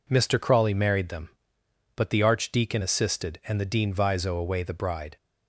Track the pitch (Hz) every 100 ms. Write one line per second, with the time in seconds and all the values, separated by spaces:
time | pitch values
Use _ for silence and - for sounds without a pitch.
0 | _ 127 - 123 - 123 110 101 104 98
1 | 90 85 82 _ _ _ _ _ _ -
2 | 110 107 104 113 - 123 113 113 95 -
3 | 107 - 87 80 - 107 98 113 104 95
4 | 98 95 92 87 87 92 87 85 95 82
5 | 76 - _ _